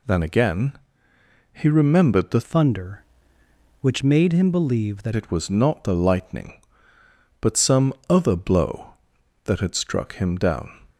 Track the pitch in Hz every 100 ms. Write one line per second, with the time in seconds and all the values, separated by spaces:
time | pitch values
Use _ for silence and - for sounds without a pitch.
0 | - 92 80 113 117 85 139 - _ _
1 | _ _ _ _ _ - 156 156 143 170
2 | 160 95 87 117 - 165 147 98 90 101
3 | _ _ _ _ _ _ _ _ 131 120
4 | 135 147 180 170 190 175 151 120 104 98
5 | 110 110 - 87 - 101 135 - - 87
6 | 92 92 - - - - _ _ _ _
7 | _ _ _ _ 110 - - 131 135 -
8 | - 180 165 87 - 90 76 - - _
9 | _ _ _ _ - 92 90 - - -
10 | - - 92 90 90 73 - - -